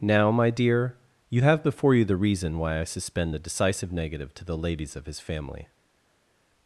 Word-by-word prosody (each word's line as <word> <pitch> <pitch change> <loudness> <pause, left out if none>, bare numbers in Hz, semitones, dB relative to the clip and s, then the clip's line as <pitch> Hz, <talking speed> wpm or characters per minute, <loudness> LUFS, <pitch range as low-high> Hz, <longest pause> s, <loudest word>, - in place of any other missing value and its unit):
Now, 105 0 +5
my 115 +1 +4
dear, 120 +1 +1 0.3
you 120 +1 +1
have 155 +3 +5
before 140 -2 +4
you 115 -2 +5
the 100 -1 +1
reason 90 -5 -1
why 80 -1 -2
I - - -2
suspend 85 -3 -4
the 75 - -5
decisive 95 +4 -1
negative 80 -5 -7
to - - -16
the 80 -1 -6
ladies 80 -3 -5
of - - -13
his 75 0 -10
family. 75 -5 -9
95 Hz, 190 wpm, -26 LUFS, 80-115 Hz, 0.3 s, Now